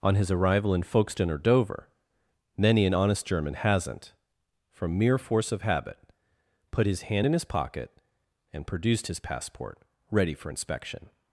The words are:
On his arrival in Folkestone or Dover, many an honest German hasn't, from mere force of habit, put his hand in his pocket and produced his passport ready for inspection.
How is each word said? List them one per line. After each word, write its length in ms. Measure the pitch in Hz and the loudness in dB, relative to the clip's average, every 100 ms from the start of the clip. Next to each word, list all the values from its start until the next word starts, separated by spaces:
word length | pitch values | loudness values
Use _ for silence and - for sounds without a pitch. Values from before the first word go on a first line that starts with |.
On 120 | 98 | 4
his 160 | 98 92 | 2 2
arrival 420 | 90 92 98 101 | 2 4 4 2
in 100 | 90 | 0
Folkestone 460 | 85 113 107 - 87 | 2 0 0 0 -2
or 80 | 76 | 0
Dover, 520 | 107 127 101 - - _ _ _ _ _ _ - | 2 2 2 -6 -14 _ _ _ _ _ _ 0
many 280 | 104 113 | 4 6
an 80 | 95 | 4
honest 360 | 92 101 101 - | 4 2 0 -2
German 280 | 87 73 | -2 -2
hasn't, 580 | 78 107 98 76 50 - _ _ _ _ _ _ | -2 0 0 -2 -12 -16 _ _ _ _ _ _
from 260 | _ 87 87 | _ -4 2
mere 220 | 117 127 | 2 2
force 320 | - 110 - | 0 -2 0
of 120 | 101 | -4
habit, 360 | 110 78 - - _ _ _ _ _ _ _ | 0 -2 -2 -16 _ _ _ _ _ _ _
put 160 | - 101 | 0 0
his 160 | 92 | 0
hand 240 | - 104 | -2 0
in 80 | 131 | 2
his 140 | 165 - | 0 -2
pocket 440 | 92 65 - 58 _ _ _ _ _ _ | -4 -4 -8 -12 _ _ _ _ _ _
and 140 | 78 71 | -12 -6
produced 420 | 90 107 117 - | -2 0 0 -2
his 120 | 85 | -10
passport 600 | - 65 - - 55 - _ _ _ | -8 -8 -10 -12 -14 -14 _ _ _
ready 240 | 107 87 | 0 2
for 160 | 71 - | -2 -10
inspection. 600 | 60 - 73 - - - _ _ | -10 -8 -8 -8 -16 -18 _ _